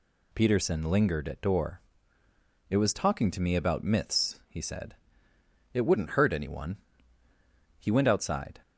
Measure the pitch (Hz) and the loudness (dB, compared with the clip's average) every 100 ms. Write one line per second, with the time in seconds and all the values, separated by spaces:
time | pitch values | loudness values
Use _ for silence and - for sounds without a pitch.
0 | _ _ _ - 110 101 - 80 80 98 | _ _ _ 0 4 4 2 -2 0 2
1 | 104 80 71 69 98 90 78 - _ _ | 2 0 -4 -4 0 0 -2 -10 _ _
2 | _ _ _ _ _ _ _ 101 107 - | _ _ _ _ _ _ _ 0 0 2
3 | 196 208 104 92 87 87 85 78 92 107 | 0 2 0 0 0 2 0 -2 0 -2
4 | - - - - _ 87 - - - - | 0 -4 -4 -8 _ -10 -8 -10 -12 -16
5 | _ _ _ _ _ _ _ 127 120 180 | _ _ _ _ _ _ _ -4 0 0
6 | 78 - 143 76 69 71 71 101 _ _ | 0 0 2 0 -6 -8 -8 -8 _ _
7 | _ _ _ _ _ _ _ _ - 117 | _ _ _ _ _ _ _ _ 0 2
8 | 131 101 - 71 - - _ | 4 2 0 -6 -6 -16 _